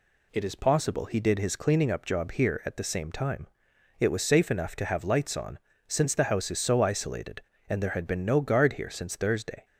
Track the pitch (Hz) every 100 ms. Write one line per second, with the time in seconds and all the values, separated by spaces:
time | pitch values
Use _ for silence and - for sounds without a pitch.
0 | _ _ _ 107 98 - 131 151 - -
1 | - 113 110 101 98 - - 156 143 90
2 | - 90 85 - 120 76 - - - 92
3 | 78 - 135 - - _ _ _ _ _
4 | 110 82 - 139 - 98 80 - 98 90
5 | 95 131 - - 53 - _ _ _ -
6 | 147 - 143 101 - 87 - 123 101 104
7 | - 60 52 - _ _ _ 101 98 90
8 | 85 90 95 143 143 113 143 - - -
9 | 90 - 98 110 - - _